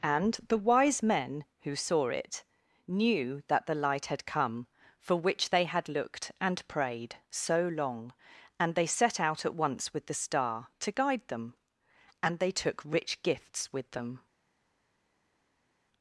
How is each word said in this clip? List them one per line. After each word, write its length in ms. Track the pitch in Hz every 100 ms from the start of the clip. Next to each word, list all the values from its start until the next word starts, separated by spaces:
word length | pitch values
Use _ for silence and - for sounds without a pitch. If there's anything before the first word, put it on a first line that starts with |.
And 360 | 156 147 202 - -
the 100 | 226
wise 460 | 202 240 285 -
men 420 | 220 180 131 143 - _
who 160 | 147
saw 340 | 143 - 165 123
it 340 | 135 - - _ _ _ _ -
knew 560 | 185 233 196 123 143 -
that 200 | 147 -
the 80 |
light 320 | 151 143 139 -
had 180 | 143
come 400 | - - 127 117 123 _ - _
for 160 | -
which 360 | 175 170 - -
they 140 | 180
had 220 | 170 175 165
looked 440 | 143 - - - -
and 280 | 190 180 -
prayed 480 | 151 131 120 120 - _
so 380 | - - 170 175
long, 460 | 156 139 120 120 - - - - _
and 160 | 170
they 120 | 165 165
set 320 | - 240 -
out 260 | 160 156
at 100 | -
once 380 | 170 156 120 -
with 140 | 151 -
the 60 |
star 540 | 151 - 151 123 113 120 _
to 120 | -
guide 360 | 233 277 254 -
them, 280 | 120 117 - _ _ _ _ - _
and 180 | 165 170
they 120 | 185
took 320 | - 160 -
rich 360 | 147 156 - -
gifts 500 | 180 139 - - -
with 180 | 135 -
them. 300 | 131 120 127 _ _ _ _ _ _ _ _ _ _ _ _ _ _ _ _ _ _